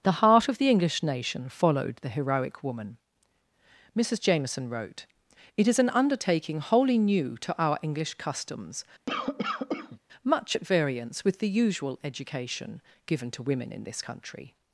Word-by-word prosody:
The 190 - +5
heart 220 +6 +8
of 265 - 0
the 275 - +3
English 180 - +4
nation 125 -4 -3
followed 140 -3 +1
the 135 - -8
heroic 135 0 -2
woman. 115 -5 -7 1.0
Missus 230 +1 +1
Jameson 135 - +1
wrote: 115 -4 -8 0.5
"It 210 +2 +4
is 245 - +5
an 255 -1 +5
undertaking 180 - +1
wholly 240 - +4
new 200 - +2
to - - -5
our 150 -2 +3
English 155 0 -3
customs, - - -7 1.4
much - - +2
at - - -3
variance 140 -10 0
with 195 -1 +1
the 215 - 0
usual 190 - 0
education 135 -2 -7 0.3
given 125 -7 -3
to 125 - -9
women 135 -2 -3
in - - -11
this - - -6
country. - - -10
155 Hz, 145 wpm, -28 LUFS, 130-215 Hz, 1.4 s, heart